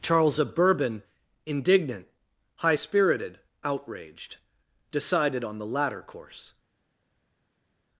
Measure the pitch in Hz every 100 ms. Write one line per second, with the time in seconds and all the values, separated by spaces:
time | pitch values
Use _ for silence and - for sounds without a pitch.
0 | - 165 156 139 127 165 185 165 131 110
1 | _ _ _ _ - 143 135 190 151 104
2 | - _ _ _ _ _ 165 151 - 202
3 | 190 127 98 87 _ _ 147 139 - 98
4 | 80 78 - - _ _ _ _ _ 147
5 | - 175 147 127 113 107 107 135 139 98
6 | - 90 78 - - _ _ _ _ _
7 | _ _ _ _ _ _ _ _ _